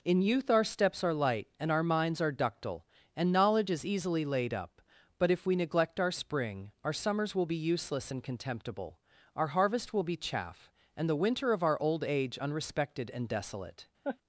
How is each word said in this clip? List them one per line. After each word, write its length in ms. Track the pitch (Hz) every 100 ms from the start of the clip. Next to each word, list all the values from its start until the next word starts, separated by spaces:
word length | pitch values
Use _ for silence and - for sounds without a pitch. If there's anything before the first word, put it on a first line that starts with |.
In 200 | 175 180
youth 260 | 196 262 -
our 140 | 220
steps 400 | 214 - 196 -
are 100 | 180
light, 340 | 156 139 113 - _
and 120 | 160
our 120 | 156
minds 380 | 165 160 165 160
are 100 | 156
ductile, 560 | 135 123 - 113 82 _ _ _
and 160 | - 180
knowledge 400 | 180 202 220 190
is 160 | 160
easily 400 | 143 196 175 165
laid 300 | 143 135 120
up, 260 | 110 85 _ _ _ _ _
but 120 | 175
if 140 | 180
we 120 | 185 185
neglect 420 | 165 175 165 -
our 140 | 180
spring, 580 | - - 147 117 98 101 _
our 80 | 151
summers 420 | 151 214 208 208
will 120 | 190 165
be 100 | 165
useless 560 | 156 170 - 139 -
and 100 | 131
contemptible, 800 | 127 123 135 117 - 104 85 - _ _ _ -
our 120 | 156
harvest 460 | 170 202 233 -
will 100 | 214
be 120 | 170 170
chaff, 560 | - 120 87 - - _ _ -
and 140 | 160
the 60 | 151
winter 360 | 202 247 262
of 120 | 208
our 180 | 165 151
old 220 | 151 160
age 340 | 147 143 131 -
unrespected 720 | 139 151 - - 147 - 117
and 120 | 123 117
desolate." 600 | 104 - 101 87 - - _ 285 240